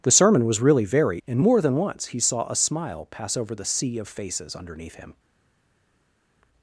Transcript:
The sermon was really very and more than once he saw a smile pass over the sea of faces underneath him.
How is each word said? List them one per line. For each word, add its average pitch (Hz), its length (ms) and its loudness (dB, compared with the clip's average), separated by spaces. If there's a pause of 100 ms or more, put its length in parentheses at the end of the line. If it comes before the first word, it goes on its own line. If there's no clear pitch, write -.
The 113 80 4
sermon 185 340 6
was 113 160 0
really 131 240 4
very 113 420 0
and 123 120 0
more 226 200 4
than 135 160 2
once 185 300 -4
he 123 140 -8
saw 117 300 -2
a 113 60 -6
smile 120 500 -4
pass - 300 -8
over 117 180 -4
the 98 120 -10
sea 120 320 -4
of 104 100 -8
faces 82 480 -10
underneath 82 400 -14
him. - 180 -18 (1500)